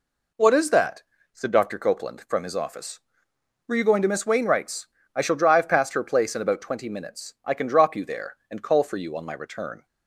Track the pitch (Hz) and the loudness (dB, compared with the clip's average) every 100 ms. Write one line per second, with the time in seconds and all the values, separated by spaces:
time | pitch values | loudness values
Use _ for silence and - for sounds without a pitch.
0 | _ _ _ - 220 269 311 170 82 - | _ _ _ 4 6 6 4 2 2 -8
1 | _ _ _ - 123 107 101 101 110 92 | _ _ _ -10 2 2 2 -2 -2 -2
2 | 62 62 - 101 90 90 73 62 - - | -4 -12 -6 -6 -4 -6 -8 -10 -16 -18
3 | _ _ _ _ _ _ - 233 220 208 | _ _ _ _ _ _ -6 0 2 2
4 | 190 202 220 226 226 120 - - - _ | 2 -2 0 0 2 0 0 -14 -14 _
5 | _ 127 - 147 165 160 - 147 135 135 | _ -4 -2 2 4 4 4 0 0 -4
6 | 120 131 110 117 104 98 - 123 120 101 | 0 0 0 -2 -2 -2 -4 -8 -8 -10
7 | - - - _ - 135 131 147 156 110 | -12 -16 -20 _ -8 -6 2 4 4 2
8 | 90 62 52 - _ 107 - 151 143 101 | -8 -8 -10 -16 _ -14 0 2 2 -6
9 | 85 76 82 71 76 - 80 - _ _ | -6 -8 -10 -12 -12 -10 -10 -12 _ _